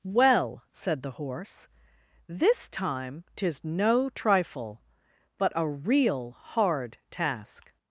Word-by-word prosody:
Well," 245 +6 +4
said 155 -8 -3
the 140 - -5
horse," 130 -2 -8 0.6
this 355 - +2
time 140 -3 -4
'tis 175 -8 -2
no 215 +11 +2
trifle, 155 - 0 0.6
but - - +2
a 165 -1 +1
real 145 - +1
hard 150 - -1
task. 135 - -5
165 Hz, 105 wpm, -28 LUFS, 135-210 Hz, 0.6 s, Well